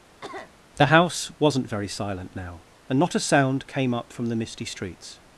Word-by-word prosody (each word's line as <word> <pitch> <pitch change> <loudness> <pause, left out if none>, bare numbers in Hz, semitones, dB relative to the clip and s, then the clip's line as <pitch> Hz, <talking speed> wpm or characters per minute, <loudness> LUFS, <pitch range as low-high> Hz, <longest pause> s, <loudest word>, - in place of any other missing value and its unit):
The 145 -1 +6
house 160 0 +4
wasn't 135 -6 +1
very 100 -3 -5
silent 95 -2 -8
now, 85 -3 -12 0.3
and 130 - +1
not 170 +4 +2
a 225 - +1
sound 135 -6 +2
came 130 -3 -1
up 120 - -7
from 120 - -7
the 115 0 -3
misty 115 -1 -6
streets. - - -11
125 Hz, 180 wpm, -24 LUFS, 105-145 Hz, 0.3 s, The